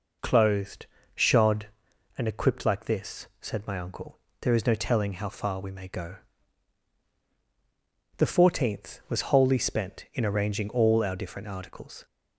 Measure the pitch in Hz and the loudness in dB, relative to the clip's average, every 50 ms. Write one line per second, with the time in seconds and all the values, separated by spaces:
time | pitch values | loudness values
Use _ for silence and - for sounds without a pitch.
0 | _ _ _ _ - - - 117 110 107 104 101 98 - - - - _ _ _ | _ _ _ _ -4 2 4 4 6 6 2 0 -2 -6 -12 -18 -20 _ _ _
1 | _ _ _ - - - - 120 110 110 107 107 104 - _ _ _ _ _ _ | _ _ _ -2 0 4 6 6 6 6 4 0 -4 -12 _ _ _ _ _ _
2 | _ _ _ - 120 110 107 - - 139 - - - 117 101 - - - 113 98 | _ _ _ -4 -4 -4 -2 2 0 0 0 2 0 0 0 0 -2 -4 -4 -4
3 | - - - - - - _ _ - - - 104 104 - 98 92 87 92 90 - | -4 -10 -14 -14 -16 -20 _ _ -10 -6 -6 -6 -6 -4 -6 -6 -6 -8 -8 -10
4 | - - - _ _ _ _ _ - 127 120 117 107 123 113 107 - - 123 110 | -12 -12 -14 _ _ _ _ _ 0 2 2 2 2 2 0 0 0 0 2 2
5 | 104 101 92 92 104 98 - - - 104 95 95 98 98 95 95 95 92 - 95 | 2 -2 -4 -4 -6 -8 -6 -4 -4 -4 -4 -4 -6 -8 -10 -10 -12 -10 -8 -8
6 | 85 85 95 - _ _ _ _ _ _ _ _ _ _ _ _ _ _ _ _ | -8 -8 -12 -16 _ _ _ _ _ _ _ _ _ _ _ _ _ _ _ _
7 | _ _ _ _ _ _ _ _ _ _ _ _ _ _ _ _ _ _ _ _ | _ _ _ _ _ _ _ _ _ _ _ _ _ _ _ _ _ _ _ _
8 | _ _ _ - 156 - - - 175 175 - - 143 113 104 - - - - - | _ _ _ 0 0 2 4 4 4 4 4 2 -2 -2 -2 -4 -10 -18 -18 -18
9 | _ _ - - - - - 135 131 131 135 123 - - - 113 98 95 - - | _ _ -6 -6 0 4 4 6 6 6 2 0 0 -2 -2 -4 -4 -4 -10 -16
10 | - _ _ - 117 104 101 107 101 104 101 104 101 104 - 123 113 110 113 113 | -20 _ _ -2 -2 0 0 0 0 0 -2 -2 -4 -2 2 2 4 4 4 4
11 | 107 95 92 92 101 - - 101 98 104 98 95 92 - - - - - - - | 2 0 -2 -4 -6 -8 -8 -10 -10 -8 -8 -8 -10 -10 -12 -14 -14 -14 -16 -20
12 | - _ _ _ _ _ _ | -20 _ _ _ _ _ _